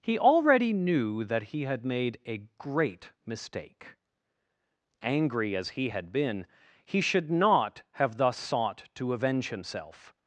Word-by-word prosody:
He 225 0 0
already 265 -4 +6
knew 145 - 0
that 115 0 -2
he 150 +8 -7
had 135 -3 -4
made 125 -3 -2
a 110 -3 -8
great 140 - -3
mistake. - - -11 1.1
Angry 120 -5 0
as 95 -1 -4
he 130 -2 -3
had 90 -6 -7
been, 115 -11 -2 0.4
he 195 0 0
should 175 -4 +2
not 185 +5 +4
have 135 -5 0
thus 125 -3 +2
sought - - -3
to 125 -1 -3
avenge 130 +1 -1
himself. - - -10
130 Hz, 140 wpm, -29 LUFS, 115-165 Hz, 1.1 s, already